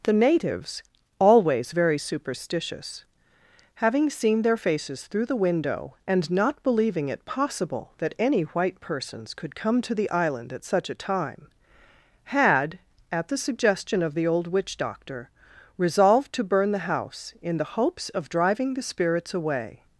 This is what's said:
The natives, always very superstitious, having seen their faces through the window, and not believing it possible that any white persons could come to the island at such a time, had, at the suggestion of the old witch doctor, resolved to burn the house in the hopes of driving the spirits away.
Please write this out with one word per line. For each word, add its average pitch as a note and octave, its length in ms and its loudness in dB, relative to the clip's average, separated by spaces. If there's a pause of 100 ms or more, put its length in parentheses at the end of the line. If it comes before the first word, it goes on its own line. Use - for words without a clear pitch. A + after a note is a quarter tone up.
The G#3+ 100 2
natives, G#3+ 680 2 (380)
always F3+ 540 6
very E3 280 2
superstitious, - 1040 -8 (720)
having C#4 340 2
seen A3 340 0
their A3+ 120 2
faces D3+ 540 -4
through A3 180 -2
the A#3 180 -2
window, D3+ 520 -2 (100)
and F#3 240 0
not G3+ 320 0
believing A3 460 0
it - 160 -6
possible F#3 760 -6
that D#3 200 -4
any A#3+ 240 2
white F3 400 -2
persons A#2+ 520 -8
could - 220 -12
come A3+ 240 0
to A#3 140 -6
the G#3 160 -2
island C3+ 420 -2
at C3 120 -10
such - 260 0
a B2+ 100 -8
time, F3+ 480 -4 (760)
had, F3 540 2 (320)
at E3+ 200 -4
the C#4 80 -2
suggestion G#3+ 640 0
of D#3 120 -2
the E3 120 0
old E3+ 220 0
witch F#3 280 -2
doctor, B2 540 -10 (480)
resolved G3 560 6
to B3 100 -2
burn G3 280 2
the F3 180 -4
house A#2+ 420 -6 (100)
in E3+ 140 -2
the D3+ 160 -4
hopes - 380 -2
of F3 180 -4
driving G#3+ 460 0
the C4 80 -6
spirits E3+ 520 -2
away. D3 460 -4 (200)